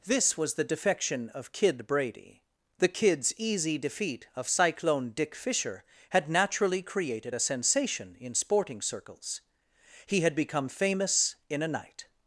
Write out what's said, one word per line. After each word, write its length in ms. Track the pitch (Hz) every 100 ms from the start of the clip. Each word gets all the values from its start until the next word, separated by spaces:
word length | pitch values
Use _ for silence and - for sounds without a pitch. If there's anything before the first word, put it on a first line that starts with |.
This 320 | - 262 -
was 200 | - 156
the 80 | -
defection 640 | 151 156 202 185 - 131 113
of 240 | 135 123
Kid 340 | - 202 127 107
Brady. 560 | 143 127 - 95 - _ _ _ _
The 100 | -
Kid's 460 | - 214 156 123 -
easy 420 | 220 208 160 151
defeat 500 | 139 - 202 120 -
of 140 | - 123
Cyclone 640 | - 175 160 165 143 123
Dick 260 | 110 151 -
Fisher 480 | 254 - 120 95 _ - -
had 200 | 185 147
naturally 520 | 165 196 - 196 185
created 540 | 180 202 156 110 120
a 60 | 117
sensation 760 | - 131 120 - - - 95 87
in 160 | 123 113
sporting 440 | - 208 185 110
circles. 600 | - 104 - 87 - - _ _ _ _ - - -
He 140 | 196
had 160 | 165 151
become 320 | 139 151 135
famous 680 | - 196 190 190 - - - _
in 140 | 143
a 40 | 160
night. 400 | 127 - - - _